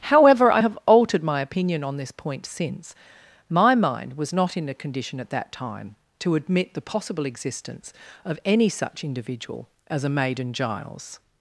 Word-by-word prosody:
However 275 -5 +8
I 220 - +5
have 220 -1 +2
altered 220 -5 +7
my 150 -3 -1
opinion 165 +3 -2
on 140 0 -6
this 135 -2 -8
point 140 -2 -9
since, - - -8 0.5
my 225 +10 +6
mind 210 - -1
was 150 +2 -5
not 185 0 0
in 160 -4 -4
a 135 - -6
condition 135 -1 -8
at 125 - -10
that - - -6
time 100 +1 -11 0.2
to 175 -3 0
admit 180 +4 -1
the - - -7
possible 205 -9 -5
existence 120 - -9 0.3
of 160 -1 -6
any 215 +2 +4
such 170 - -6
individual 125 - -9 0.2
as 150 -3 -4
a 145 - -1
maiden 130 -3 -2
Giles. 115 -5 -7
150 Hz, 175 wpm, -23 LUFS, 130-195 Hz, 0.5 s, However